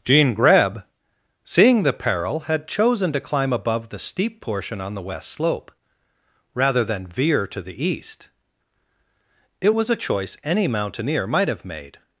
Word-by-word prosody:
Jean 135 -1 +6
Greb, 105 -2 +5 0.6
seeing 240 -3 +6
the 140 - +3
peril, 110 - -2
had 155 -1 -3
chosen 210 -4 +1
to 140 - -1
climb 135 -2 -1
above 115 -1 -2
the - - -9
steep 220 +4 -3
portion 100 -1 -6
on 95 +2 -7
the 100 - -7
west 95 +1 -7
slope, - - -3 0.8
rather 125 -1 +2
than 100 -4 -5
veer 130 - 0
to 100 - -8
the 95 - -8
east. 430 - -5 1.3
It 210 +3 +4
was 225 +1 0
a 235 - +3
choice 95 -1 -3
any 175 +5 +1
mountaineer 105 -3 -2
might - - +1
have - - -4
made. 80 -6 -12
125 Hz, 155 wpm, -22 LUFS, -, 1.3 s, Jean